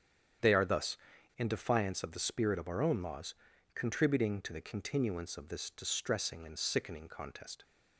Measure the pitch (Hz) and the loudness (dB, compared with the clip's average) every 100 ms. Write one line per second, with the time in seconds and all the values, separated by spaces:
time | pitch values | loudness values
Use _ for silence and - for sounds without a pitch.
0 | _ _ _ _ 113 98 95 85 - - | _ _ _ _ 6 8 6 2 0 -8
1 | - - _ - 113 107 - 117 98 92 | -14 -20 _ -4 -2 0 4 4 4 -2
2 | 87 87 - - 107 90 82 87 160 117 | -6 -4 -4 0 2 2 -2 0 2 2
3 | 87 69 - - - _ _ - 120 - | -2 -6 -10 -14 -20 _ _ -4 -2 2
4 | 151 139 107 101 - 80 - 104 - 143 | 2 4 2 0 -4 -8 -6 -6 -2 0
5 | 120 87 85 - 76 87 - - - - | 2 0 -6 -10 -8 -8 -8 -8 -4 -4
6 | - 110 - 87 80 78 - - - 78 | 0 0 0 -6 -10 -6 -2 -2 -2 -10
7 | 80 - 71 - - - - _ _ | -10 -10 -10 -10 -14 -16 -18 _ _